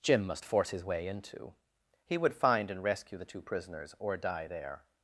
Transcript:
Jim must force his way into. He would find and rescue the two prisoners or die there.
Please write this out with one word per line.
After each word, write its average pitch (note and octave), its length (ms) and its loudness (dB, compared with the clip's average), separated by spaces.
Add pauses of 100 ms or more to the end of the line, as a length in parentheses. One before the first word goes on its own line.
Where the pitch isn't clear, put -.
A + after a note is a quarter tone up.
Jim A2 240 4
must F2 180 -4
force G2+ 280 2
his F2+ 120 -6
way F2 240 -2
into. - 460 -10 (520)
He E3+ 120 -2
would E3 160 4
find A2 380 4
and F#2 120 -6
rescue G2+ 340 0
the F2+ 80 -8
two - 160 -10
prisoners E2 580 -6
or G2+ 180 -2
die E2+ 300 -4
there. D2 400 -10 (180)